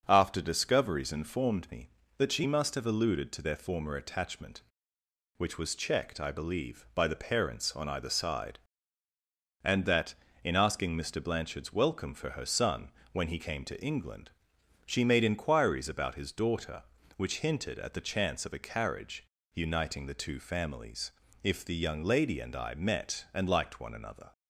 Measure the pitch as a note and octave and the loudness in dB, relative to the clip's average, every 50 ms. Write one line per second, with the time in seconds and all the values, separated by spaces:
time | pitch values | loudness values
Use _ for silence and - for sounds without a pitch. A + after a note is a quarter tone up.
0 | - - G2 G2 F#2+ - - F#2+ D2 D#2+ D#2+ - - - B2 C3+ C3 G#2 E2 C#2+ | 6 10 10 10 10 8 2 -2 -2 0 0 0 2 4 4 4 4 4 -2 -2
1 | C2 - - D2+ D2+ - - B2 C3 B2 G#2+ F2+ - - - A#1 C2 - _ _ | -2 -4 -4 -6 -6 -4 -2 0 0 0 0 -2 -4 -8 -12 -14 -14 -16 _ _
2 | _ _ _ - C#3 C#3 - - D3+ C#3 D3 D3+ D3 - - C#3 A2+ A#2 G#2+ A2 | _ _ _ 0 2 2 2 0 0 2 2 2 0 0 -4 -2 -2 0 2 4
3 | A2+ A2+ F#2 D2 C#2 - - - D2 D#2 D2+ - - - F2+ E2 D#2 D2 C#2+ C#2+ | 4 4 4 2 -2 -6 -8 -4 -4 -4 -4 -4 -4 -4 -4 -2 -2 -4 -4 -6
4 | - - - F#2+ F2 - - - - - - - _ _ _ _ _ _ _ _ | -6 -6 -4 -4 -4 -4 -6 -12 -12 -16 -16 -20 _ _ _ _ _ _ _ _
5 | _ _ _ _ _ _ _ _ F2 E2 - - D#2+ D#2 - - - - D3+ A2+ | _ _ _ _ _ _ _ _ -4 -4 -2 -4 -4 -4 -4 -6 -2 0 0 0
6 | - - - - D2+ C#2+ C#2+ D2+ D#2 E2 F#2 E2+ C#2 A#1 A1+ - - - _ E2+ | 0 -4 -8 -6 -6 -4 -4 -4 -4 -2 -2 -2 -4 -6 -10 -16 -20 -6 _ 0
7 | E2+ D#2+ D#2 - - - A#2+ A#2 F#2+ C#2 A#1 - - - - C2+ D2+ D2 C#2 C#2 | 2 2 0 -4 -2 0 0 2 2 0 -2 -4 -6 -6 -4 -4 -4 -4 -4 -4
8 | C2+ C2 - - - E2+ D2+ A#1 G#1 - - - _ _ _ _ _ _ _ _ | -4 -2 -2 -2 0 -2 -2 -4 -4 -8 -10 -16 _ _ _ _ _ _ _ _
9 | _ _ _ _ _ _ _ _ _ _ _ _ - - G2 G2 F2 F#2+ F2 E2 | _ _ _ _ _ _ _ _ _ _ _ _ 0 2 2 4 4 4 4 4
10 | D#2+ - - _ _ _ _ - - F2 E2+ F#2+ G2+ G#2+ - - G2 E2+ E2 E2 | 2 0 -10 _ _ _ _ -6 -4 2 4 4 4 4 2 0 -2 0 0 -2
11 | D#2 - - D#2+ - E2+ E2 E2 E2 - - C#2+ C2 - - G#2 B2+ D#3+ D#3+ - | -2 -2 -6 -4 -2 0 0 0 -2 -4 -6 -10 -10 -4 2 2 2 2 2 -2
12 | - C#2 B1+ - - - - - B1 - - - B2 G#2 C#2+ A1+ - - _ _ | -8 -8 -8 -8 -8 -8 -8 -6 -4 -2 2 2 2 2 2 -2 -8 -14 _ _
13 | - - - F#2 F2 D#2+ E2+ D#2+ - - D#2 C#2 C2+ - - - - C#3 D#3 C3 | -20 -6 -2 -2 0 0 -2 -4 -4 -4 -6 -6 -6 -8 -10 -6 -4 -2 -2 -2
14 | E2 C2 G#1 G1+ A1 - _ _ _ _ _ _ _ _ _ _ _ - - B2+ | -4 -6 -12 -12 -16 -20 _ _ _ _ _ _ _ _ _ _ _ -2 2 4
15 | B2 A#2+ A#2+ A#2 A2+ A2 G#2+ G#2 - - D#3 D#3+ C#3 G2+ D2 B1+ C2+ D#2+ C#2+ - | 6 8 8 8 8 6 4 2 4 4 6 6 6 4 2 0 -4 -6 -4 -2
16 | C#2 B1 B1 D2 C#2+ C#2+ - - A2 A#2 A#2 A2+ - - - E2 - - _ _ | -4 -4 -4 -6 -10 -8 -2 0 2 2 2 0 -4 -10 -12 -14 -14 -18 _ _
17 | _ - - - F#2+ F#2 - - - D#3 D#3+ C3 - - A#1+ - - - - F2 | _ -18 -4 -2 -2 -2 0 -2 0 0 0 0 -2 -6 -6 -6 -8 -6 -6 -6
18 | - - - G#2+ G2+ E2 C2 - - - - C#2+ - - - A2+ A2+ F#2+ A#1 - | -6 -2 0 2 2 2 0 -4 -6 -8 -8 -8 -10 -4 -2 0 0 0 -2 -4
19 | G#2+ - - - - _ _ _ _ _ _ F2+ E2 D#2+ E2 E2 D#2+ D#2 - C#2+ | -8 -12 -12 -14 -14 _ _ _ _ _ _ -2 0 2 2 2 0 0 -4 -8
20 | C#2 C#2 C#2+ - - - C#2+ C2 - - F2+ F2 E2+ D#2 C2+ A#1+ A1+ A1 A1 - | -8 -8 -8 -6 -6 -6 -6 -8 -6 -4 -2 -2 -2 -2 -4 -8 -12 -12 -10 -10
21 | - - _ _ _ _ - - - G#2 F2 - - - F2 E2 E2+ D#2+ D#2 D2+ | -10 -10 _ _ _ _ -20 -2 0 0 0 0 -2 -4 -2 0 0 0 0 0
22 | D#2+ F#2+ A#2+ C#3+ D#3 C3 E2+ C2 A#1 A#1+ B1 C2 A#1 A1+ B1 D2 F2 A2 G#2 - | 2 4 4 4 4 2 -2 -4 -4 -6 -6 -6 -6 -6 -4 -2 0 0 0 0
23 | - - - - - - - F#2+ F#2+ F2+ F2+ E2 D2 - - - A#1+ A1+ A1+ A1 | -2 -6 -8 -8 -10 -8 -4 -2 2 4 4 2 2 0 -8 -12 -12 -10 -10 -10
24 | A1 G#1+ G#1 G1+ G1+ G1+ _ _ _ | -12 -12 -12 -14 -18 -20 _ _ _